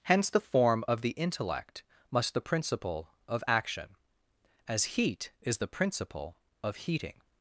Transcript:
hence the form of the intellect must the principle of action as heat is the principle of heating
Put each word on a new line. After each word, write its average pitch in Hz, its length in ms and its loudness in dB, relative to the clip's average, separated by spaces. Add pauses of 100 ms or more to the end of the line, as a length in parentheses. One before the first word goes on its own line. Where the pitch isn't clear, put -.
hence 196 280 4
the 208 80 4
form 117 480 4
of 117 140 2
the 120 100 0
intellect 107 720 -4 (260)
must 120 240 0
the 120 80 0
principle 98 680 -4 (180)
of 117 200 -4
action - 500 -2 (720)
as - 280 -2
heat 185 340 -2 (100)
is 120 160 -2
the 104 100 -4
principle - 720 -4 (260)
of 104 140 -4
heating - 460 -6 (180)